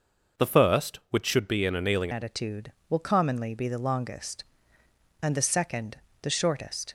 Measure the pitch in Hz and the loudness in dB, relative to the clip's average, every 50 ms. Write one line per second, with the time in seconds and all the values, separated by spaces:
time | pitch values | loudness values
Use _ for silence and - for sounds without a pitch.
0 | _ _ _ _ _ _ _ _ 123 - - 156 120 90 92 139 - - - - | _ _ _ _ _ _ _ _ -2 6 8 8 8 8 6 2 2 -4 -14 -16
1 | _ _ - 110 - - - 135 104 - 113 104 95 92 92 87 90 101 101 95 | _ _ -2 -2 -2 2 0 0 0 2 0 2 2 2 0 0 0 2 2 2
2 | 90 87 117 117 117 117 _ - 123 107 104 104 107 - _ _ _ _ 160 160 | 0 -2 -4 -6 -8 -8 _ -6 -6 -6 -6 -8 -10 -14 _ _ _ _ -4 -4
3 | - - 208 190 170 143 123 120 113 113 113 113 123 123 123 117 123 131 131 127 | 0 2 2 2 4 2 0 -2 -4 -6 -4 -4 -4 -4 -4 -2 -2 -2 0 -2
4 | 123 117 - - - - - - - _ _ _ _ _ _ _ _ _ _ _ | -2 -6 -8 -12 -12 -12 -12 -12 -16 _ _ _ _ _ _ _ _ _ _ _
5 | _ _ _ _ - 151 143 139 131 - - 175 170 - - 117 113 104 - - | _ _ _ _ -2 0 0 0 0 2 2 0 0 0 -4 -6 -6 -8 -12 -16
6 | _ _ _ _ - 147 - - - 170 147 - 110 101 - - - - | _ _ _ _ -4 -4 -2 2 2 0 0 -2 -8 -10 -10 -10 -10 -8